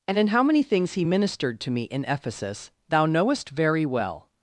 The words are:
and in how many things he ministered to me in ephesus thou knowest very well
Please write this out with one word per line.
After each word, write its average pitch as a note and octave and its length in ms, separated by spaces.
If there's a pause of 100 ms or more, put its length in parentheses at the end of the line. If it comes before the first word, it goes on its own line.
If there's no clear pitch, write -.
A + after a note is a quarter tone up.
and G3 100
in G#3+ 100
how A#3 160
many D4+ 200
things F#3 300
he F3+ 120
ministered E3 580
to C3 100
me A#2+ 120
in C3 220
ephesus A2 680 (180)
thou D#3 160
knowest F3 440
very D#3 360
well A2 440 (140)